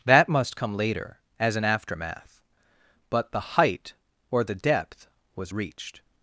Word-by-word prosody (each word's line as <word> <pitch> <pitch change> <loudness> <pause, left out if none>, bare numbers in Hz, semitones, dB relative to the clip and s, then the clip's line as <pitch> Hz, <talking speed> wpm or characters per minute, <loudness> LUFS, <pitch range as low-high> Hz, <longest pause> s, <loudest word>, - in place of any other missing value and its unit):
That 130 +1 +10
must 140 -6 +1
come 110 -4 -4
later 105 +1 -3 0.2
as 115 -1 +2
an 110 - -1
aftermath. 85 -6 -3 0.7
But - - 0
the - - -5
height - - +3 0.4
or 120 -1 +3
the 105 -3 -5
depth 95 - -1 0.2
was 95 0 -9
reached. 100 -5 -8
110 Hz, 145 wpm, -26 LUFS, 100-115 Hz, 0.7 s, That